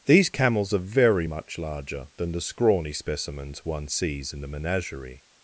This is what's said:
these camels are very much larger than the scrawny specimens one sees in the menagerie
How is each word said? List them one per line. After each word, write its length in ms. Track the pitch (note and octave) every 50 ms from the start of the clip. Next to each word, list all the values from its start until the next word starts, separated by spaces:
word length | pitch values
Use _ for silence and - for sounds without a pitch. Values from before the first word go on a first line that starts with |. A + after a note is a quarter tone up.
| _
these 240 | - D3+ G3 F#3 -
camels 440 | - - C3 B2 A#2 G#2+ G2+ F#2+ G#2+
are 60 | F#2+
very 480 | F2+ G2 A2+ C3 B2+ A#2 G#2 F2+ E2
much 320 | D#2+ D#2 D2+ - - -
larger 500 | - E2 D#2 D2+ D2 C#2+ - D2 C#2 C2 - _
than 160 | - F2 E2+
the 80 | E2 F2
scrawny 540 | - - - - A#2+ A2+ G2+ F2+ D#2+ D2+ D2+
specimens 720 | - - - D2+ - - - C#2+ C#2+ C#2 C#2 C#2+ - _
one 220 | E2 D#2 D2+ D2+
sees 440 | D2 - - F#2+ D#2+ D2 C#2 C#2 -
in 80 | - C#2+
the 80 | C#2+
menagerie 760 | C#2 C#2+ D2 D2+ E2+ F#2 F#2+ E2+ - - C#2 C2 B1+ C2 C2 _ _ _ _